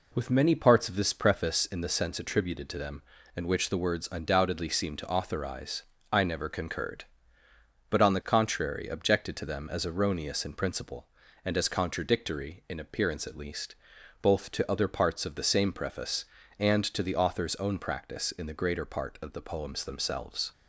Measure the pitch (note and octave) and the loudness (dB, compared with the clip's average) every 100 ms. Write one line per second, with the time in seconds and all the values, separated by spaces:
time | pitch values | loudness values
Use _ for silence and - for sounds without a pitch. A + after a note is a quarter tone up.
0 | _ - - C3 D#3 E3 B2+ A#2 - F#2+ | _ -4 2 4 4 6 8 8 6 0
1 | G2 - G#2+ G2 E2 - - F2+ E2+ - | 0 4 4 4 2 0 0 -2 -2 0
2 | E2+ E2 E2+ - F2+ - C#2 F2 C#2+ C#2+ | 0 -4 0 0 0 -6 -6 -6 -6 -8
3 | _ - - - E2+ F#2 - F#2+ F2+ E2+ | _ -20 -12 -6 -2 0 0 0 0 -2
4 | - F2 D#2+ F#2+ F#2 E2 E2 - E2 D2+ | -4 -6 2 4 4 0 -2 -2 -2 -6
5 | - F2+ - E2 C#2 C2+ D2+ - - _ | -2 -2 0 -4 -4 -8 -8 -10 -10 _
6 | _ G#2 F#2 D#2 D2+ - E2 - A#1 - | _ 2 2 0 -4 -6 -6 -6 -6 -8
7 | - _ _ _ _ - _ _ _ G#2 | -18 _ _ _ _ -20 _ _ _ 6
8 | G#2 F#2 - A2+ A2 - D2 - - E2 | 6 4 2 2 4 -2 -2 -4 -8 -4
9 | - G#2+ - - C#2+ C#2+ D2+ F2 F2 E2+ | 2 2 0 -8 -6 -6 -4 -4 -2 0
10 | G2+ F2+ D2 - D#2 - F#2+ - - C2+ | 0 0 -2 -4 -6 -2 -2 -2 -8 -12
11 | - _ - _ F#2 F2 E2 - F2 - | -14 _ -20 _ -2 0 2 2 0 -2
12 | D#2+ A#2 - D2 C#2+ E2+ _ E2 D2+ - | 0 0 0 -6 -6 -12 _ -10 -8 -2
13 | F#2+ D2 - - D2 - - - - - | 0 0 -8 -8 -10 -10 -10 -14 -20 -20
14 | - _ G2+ G2 - - - G2 G2+ - | -20 _ 4 4 0 -4 -2 0 0 2
15 | F2 - - C#2+ - G#2 G2 - C#2+ - | 2 2 -6 -2 2 2 2 -2 -8 -6
16 | B1+ - - - - - G#2 G#2 G2 - | -6 -6 -6 -20 -20 0 2 2 0 -2
17 | F#2 E2 F2+ - E2+ - G2+ G2 - C2+ | -2 2 0 0 -4 -2 -2 -2 -4 -6
18 | - - - - D#2 D#2 F2+ E2 D2+ - | -8 -4 -4 -4 -8 -2 -2 -2 -4 -6
19 | C2 - D2+ - - E2 C#2+ C#2 - C2+ | -6 -8 -10 -10 -8 -6 -6 -6 -8 -4
20 | - C2 - - - _ | -4 -4 -6 -8 -8 _